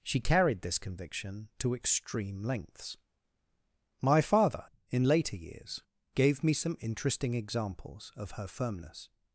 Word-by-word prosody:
She 135 - -1
carried 155 - +4
this 85 -1 -1
conviction 100 +2 -9
to 125 -1 0
extreme 100 -4 -1
lengths. 120 -4 -6 1.0
My 145 +4 +6
Father, 205 +4 +3 0.2
in 125 0 +2
later 145 -5 +3
years, 85 - -11 0.3
gave 135 +1 +4
me 155 -1 +4
some 165 +4 -2
interesting 120 +3 -2
examples 105 -3 -6
of 105 -3 -10
her 100 -2 -9
firmness. 105 -6 -7
120 Hz, 130 wpm, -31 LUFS, 100-140 Hz, 1.0 s, My